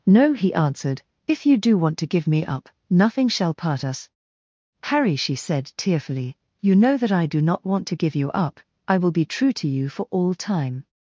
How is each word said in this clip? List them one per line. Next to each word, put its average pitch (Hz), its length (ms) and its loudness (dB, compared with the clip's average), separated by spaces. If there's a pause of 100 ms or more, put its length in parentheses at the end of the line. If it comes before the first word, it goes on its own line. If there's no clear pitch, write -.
No,' 254 280 6
he 196 200 0
answered,' 139 500 -2 (240)
if - 180 -4
you 285 120 6
do 214 200 2
want 160 220 0
to 160 80 -4
give 170 200 -2
me 156 180 0
up, - 240 -8 (200)
nothing 214 380 2
shall 175 260 -2
part 147 320 -4
us.'' 131 260 -8 (760)
Harry,' 269 320 0
she 135 200 -4
said 143 420 -4
tearfully, 135 580 -4 (260)
'you 196 140 4
know 254 220 4
that 226 140 -2
I 175 140 2
do 151 160 -2
not 170 240 0
want 190 220 -4
to 170 80 -4
give 160 200 -2
you 139 160 -2
up. - 280 -4 (280)
I 190 100 2
will 175 140 2
be 160 140 0
true 269 280 0
to - 140 -6
you 135 220 -2
for - 200 -8
all 185 240 0
time. 139 500 -4 (200)